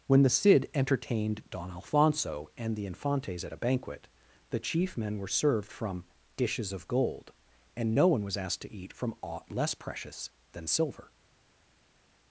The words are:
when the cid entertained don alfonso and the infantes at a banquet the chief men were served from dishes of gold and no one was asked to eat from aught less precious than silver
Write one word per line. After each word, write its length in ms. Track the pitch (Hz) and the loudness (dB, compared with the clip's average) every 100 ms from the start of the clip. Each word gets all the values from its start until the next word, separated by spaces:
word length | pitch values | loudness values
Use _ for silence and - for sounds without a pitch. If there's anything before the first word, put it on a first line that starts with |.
| - | 6
when 160 | 135 | 6
the 60 | 135 | 8
cid 400 | - 208 156 135 | 6 6 6 4
entertained 680 | 143 131 135 - 113 107 104 - | -2 2 0 0 -2 0 -2 -6
don 220 | 90 90 | -8 -6
alfonso 800 | 87 - 147 156 147 - 73 76 - | -10 0 4 4 4 -4 -6 -10 -6
and 180 | 113 | -4
the 120 | 107 98 | -2 -4
infantes 580 | 87 143 143 131 87 | -4 -2 -2 -2 -6
at 80 | 85 | -6
a 40 | 80 | -2
banquet 500 | 120 131 - 71 - _ _ _ _ | 0 0 -2 -12 -14 _ _ _ _
the 100 | 117 | -6
chief 380 | - 165 180 - | -2 -2 -2 -2
men 200 | 104 104 | -4 -4
were 100 | 98 | -4
served 420 | - 151 113 101 | 0 2 2 -4
from 360 | - 107 90 - _ _ | -8 -6 -6 -10 _ _
dishes 380 | - 123 - 101 | -4 -2 -2 -6
of 140 | 95 - | -8 -2
gold 460 | 123 113 69 - _ _ _ _ - | 0 0 -2 -14 _ _ _ _ -4
and 180 | 113 | 0
no 140 | 117 175 | 4 4
one 160 | 127 | 4
was 140 | 101 98 | 0 -4
asked 240 | 92 - | -6 -6
to 120 | - | -10
eat 180 | 101 90 | -10 -12
from 220 | - 117 - | -6 -6 -6
aught 300 | 85 82 - | -10 -10 -6
less 220 | 104 156 | -4 -4
precious 560 | - - - - - - _ _ | -4 -10 -10 -12 -12 -14 _ _
than 120 | - 82 | -10 -4
silver 460 | - 156 - - _ _ _ _ _ _ _ _ _ _ _ _ | -2 -2 -4 -20 _ _ _ _ _ _ _ _ _ _ _ _